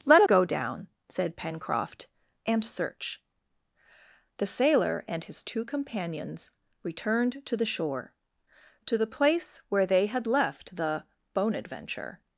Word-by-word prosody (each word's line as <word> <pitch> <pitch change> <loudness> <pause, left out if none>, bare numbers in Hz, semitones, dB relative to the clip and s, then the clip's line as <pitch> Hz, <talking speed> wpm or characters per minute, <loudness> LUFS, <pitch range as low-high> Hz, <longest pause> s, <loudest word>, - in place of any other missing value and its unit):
"Let 305 +6 +11
go 185 - +7
down," 195 +2 -3 0.2
said 170 -3 -2
Pencroft, 160 - -4 0.4
"and 225 0 +2
search." 225 - -3 1.1
The 205 - 0
sailor 260 +9 +4
and - - -4
his - - -6
two 225 -1 -3
companions 190 - -4 0.3
returned 235 +10 0
to 235 - 0
the 230 - +1
shore, 150 - -3 0.7
to 230 - +2
the 220 0 +1
place 300 +8 +3
where 195 -1 +3
they 190 +1 +5
had 240 +2 -3
left 265 -6 0
the 155 -2 -2 0.3
"Bonadventure." 205 +3 -3
220 Hz, 125 wpm, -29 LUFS, 180-250 Hz, 1.1 s, Let